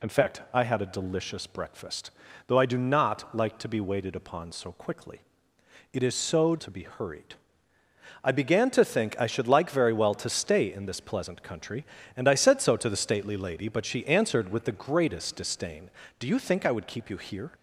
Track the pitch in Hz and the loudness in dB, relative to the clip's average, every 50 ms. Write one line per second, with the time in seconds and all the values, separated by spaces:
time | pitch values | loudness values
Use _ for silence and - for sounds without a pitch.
0 | - 107 - - - - - - - - - 123 123 120 117 104 101 95 - 101 | -8 2 2 2 2 2 0 -12 -14 -2 0 0 2 2 0 -2 -2 -4 -6 -6
1 | 95 92 92 92 - - - 92 - - _ 92 85 - - - - - - - | -6 -4 -4 -6 -6 -6 -10 -10 -12 -12 _ -10 -10 -10 -10 -16 -12 -10 -10 -10
2 | - - _ - - - - - _ - 123 127 131 123 123 123 127 127 143 151 | -12 -14 _ -20 -20 -20 -20 -20 _ 2 4 4 4 4 2 -2 0 2 2 2
3 | 139 107 107 - - - - 113 113 107 - - - 113 113 107 101 92 98 98 | 2 0 -2 -4 -10 -6 -2 -2 -2 -2 -2 -8 -10 -4 -4 -4 -2 -2 -4 -4
4 | 92 95 87 90 - - - 85 82 85 - - - 90 85 _ - - 165 - | -4 -6 -8 -8 -12 -10 -10 -10 -10 -10 -14 -12 -12 -14 -14 _ -10 -10 -10 -8
5 | - - - - _ _ _ _ _ _ _ _ _ _ - - _ _ - 131 | -12 -18 -18 -18 _ _ _ _ _ _ _ _ _ _ -20 -20 _ _ -2 0
6 | 127 123 - - - - - 160 160 165 165 156 - - 92 98 87 - - - | 0 0 0 -2 -2 2 4 4 4 4 2 -2 -6 -12 -12 -14 -14 -14 -8 -8
7 | 117 87 73 - - _ - _ _ _ _ _ _ _ _ _ _ _ _ _ | -8 -8 -8 -12 -14 _ -20 _ _ _ _ _ _ _ _ _ _ _ _ _
8 | - - - - - 131 131 143 139 123 170 202 240 262 254 262 208 - - 131 | -20 -20 -20 -2 0 0 2 2 4 4 4 6 6 4 4 4 4 4 4 0
9 | 110 107 - - 120 110 - - 123 117 135 151 175 - - 135 123 117 113 107 | 0 0 -2 -2 -2 -2 0 -2 4 6 6 6 6 2 2 4 4 4 4 4
10 | 110 104 104 - - 120 - - - - 202 202 127 95 87 98 101 98 92 - | 4 2 2 0 -4 -4 -4 -4 0 2 2 2 2 0 -4 -8 -8 -8 -8 -10
11 | - - - 98 85 - 87 - - - 98 80 - - 101 131 147 - - - | -8 -6 -6 -6 -6 -6 -12 -16 -14 -12 -12 -12 -10 -8 -8 -8 -8 -10 -20 -20
12 | - - - 127 127 135 139 139 - 262 277 269 - - 117 110 - 120 101 - | -20 -14 -8 4 4 4 6 8 6 6 6 6 4 4 4 4 2 -2 -2 -2
13 | - - 113 104 98 104 104 95 95 90 82 - 98 110 - 117 - - - 123 | 0 0 0 0 0 -4 -6 -4 -4 -6 -6 -6 -8 -4 -4 -4 -6 -4 -6 -6
14 | - - 151 202 233 - - 120 107 92 98 113 - - 107 - - - 147 175 | 0 2 2 2 4 2 0 0 0 0 -4 -2 -2 -4 -6 -6 -6 0 0 2
15 | 170 143 95 80 - - - - 92 - - - - 87 78 76 - - _ - | 2 0 -2 -4 -8 -10 -8 -8 -8 -8 -6 -6 -8 -10 -10 -12 -16 -20 _ -20
16 | - - _ _ - 127 202 262 - - 180 190 - 165 123 107 - - - 120 | -20 -20 _ _ -4 -2 -2 -2 0 0 -2 0 2 0 0 0 -4 -6 -10 -10
17 | - - 104 90 - - 107 95 113 165 - _ | -8 -8 -10 -10 -8 -10 -10 -10 -10 -12 -14 _